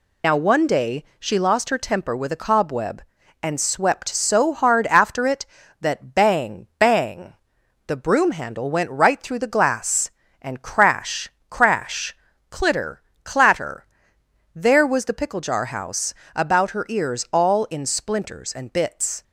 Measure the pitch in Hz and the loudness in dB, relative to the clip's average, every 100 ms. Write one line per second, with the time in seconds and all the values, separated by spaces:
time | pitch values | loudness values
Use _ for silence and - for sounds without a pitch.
0 | _ _ 165 151 170 277 320 160 117 135 | _ _ 0 2 2 2 2 0 0 -6
1 | - _ - 196 185 226 - 262 - 190 | -10 _ -2 0 2 0 -2 -6 -2 -2
2 | 139 123 139 160 - 220 175 123 107 - | -2 -4 -4 -6 2 2 2 -2 -4 -8
3 | - _ _ _ 160 147 - - 190 - | -16 _ _ _ -6 -4 -4 0 0 0
4 | - - - 214 302 285 254 233 220 170 | -4 -4 0 2 2 2 2 2 6 4
5 | 208 - 254 277 - _ _ _ 156 139 | 4 0 -2 -2 -6 _ _ _ -4 -4
6 | 131 185 214 175 113 98 - _ 226 214 | -2 4 4 4 -2 -10 -18 _ 4 4
7 | 120 87 92 _ _ _ _ _ - 143 | 0 -8 -20 _ _ _ _ _ -8 -6
8 | 160 240 359 175 117 113 135 165 170 135 | 0 2 2 -2 -8 -6 -4 -2 -2 4
9 | 180 285 - 247 240 220 156 113 - - | 4 2 -8 -8 -4 2 2 0 -2 -4
10 | - _ _ _ 135 131 - - 196 131 | -4 _ _ _ -12 -12 -4 4 4 4
11 | - - - _ _ - 233 147 - - | -6 -10 -12 _ _ 2 2 2 -4 -10
12 | - - _ _ _ - 370 180 80 71 | -10 -12 _ _ _ -2 -2 0 -6 -12
13 | _ _ - 269 240 185 73 - _ _ | _ _ -6 4 4 4 -4 -12 _ _
14 | _ _ _ _ _ 165 214 285 294 262 | _ _ _ _ _ -2 4 4 4 0
15 | - 220 285 185 151 117 120 113 90 104 | -2 -6 -6 -6 -4 -4 -4 -6 -8 -8
16 | - - - - 156 180 190 208 - 220 | -8 -10 -10 -6 2 2 2 -4 -6 -4
17 | 147 123 - 170 175 208 214 151 135 - | -4 -4 -2 0 2 2 -2 -6 -6 -6
18 | - 214 - 76 - 131 127 175 165 _ | -4 -6 -6 -12 -12 -12 -6 -2 -2 _
19 | - - _ | -8 -8 _